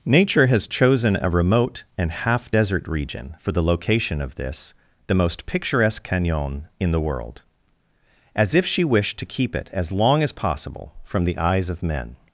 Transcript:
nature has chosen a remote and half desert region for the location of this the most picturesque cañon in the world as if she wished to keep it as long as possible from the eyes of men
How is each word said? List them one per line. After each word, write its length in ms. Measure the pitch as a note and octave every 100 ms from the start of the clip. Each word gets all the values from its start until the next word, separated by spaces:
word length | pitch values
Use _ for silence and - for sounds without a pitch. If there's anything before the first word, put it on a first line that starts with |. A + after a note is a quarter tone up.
nature 420 | - C#3+ G3+ D#3 C3
has 180 | A#2
chosen 500 | - - C3 C3+ A2+ G2
a 80 | F2+
remote 540 | F2 F2 A2+ A#2+ - -
and 160 | - E2+
half 400 | - A#2 A#2+ -
desert 380 | A2 G#2 F#2 -
region 480 | D#2 C#2+ - C2 D#2+
for 120 | -
the 120 | E2+
location 580 | E2 E2+ - A2+ - D2+
of 140 | C2+ -
this 400 | C2 - - - _ _ -
the 60 |
most 340 | F#2+ F2 - -
picturesque 600 | F3+ - C3 A2 - -
cañon 560 | F#2 F2 D#2 C#2+ C#2+ D#2 _
in 140 | F2+
the 80 | E2
world 420 | D#2 C2 A1+ - _ _ _ _ _ _ _ _ _ -
as 180 | G#2
if 100 | E3
she 200 | F#3 -
wished 340 | E3 A2 G2+ -
to 80 | -
keep 300 | - B2+ -
it 160 | -
as 220 | F#2+ E2
long 280 | F#2+ A2+ D3+
as 120 | D3
possible 600 | - F#2 D#2 - - - -
from 220 | - G2
the 140 | F2 E2+
eyes 320 | E2 F#2+ F2+
of 120 | F2
men 360 | E2+ D2 A#1+ C2 _